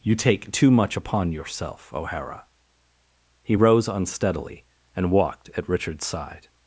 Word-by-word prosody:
"You 110 +1 +2
take 105 -3 +1
too 135 +5 +6
much 110 -5 +4
upon 95 -6 -2
yourself, 80 0 -9
O'Hara!" - - -8 1.0
He 105 - 0
rose 115 +1 +6
unsteadily 90 - -4 0.3
and 90 -1 -1
walked 100 -1 +1
at - - -5
Richard's 85 -3 -3
side. - - -8
100 Hz, 135 wpm, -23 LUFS, 90-115 Hz, 1.0 s, too